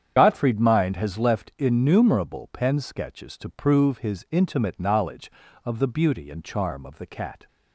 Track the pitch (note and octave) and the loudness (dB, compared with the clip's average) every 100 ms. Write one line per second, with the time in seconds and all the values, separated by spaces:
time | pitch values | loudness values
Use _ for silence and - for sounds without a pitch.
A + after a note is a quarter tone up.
0 | _ B2+ F#3 - C#3 G#2+ A#2 A2+ F#2 F#2 | _ 4 4 4 0 2 4 4 2 -2
1 | G#2 F#2+ A#2+ A2+ - _ C3+ A#2+ C3+ F#3+ | -4 0 0 0 -4 _ 0 2 4 4
2 | A#3+ A#2 F2 C2 A1+ - B2+ C#3+ - - | 4 2 -2 -8 -14 -4 -2 0 -4 -8
3 | D2 - - - F#2+ - C#3+ C#3+ C#3+ B2+ | -10 -10 -18 -12 -14 -4 2 4 2 0
4 | A2 F#2+ - E3+ F#3+ C#3+ G2+ - F#2+ G#2+ | -6 -6 -4 0 0 0 -2 -2 0 0
5 | E2+ B1+ - _ - - - A#2 C3 D3 | 0 -8 -20 _ -20 -12 -10 -4 -2 0
6 | D#3+ C3 C#2+ D#2+ - G#2 F2+ C#2 C2+ - | 0 0 -8 -12 -8 -4 -4 -6 -14 -14
7 | F#2 - F2+ - - _ _ | -14 -8 -10 -10 -20 _ _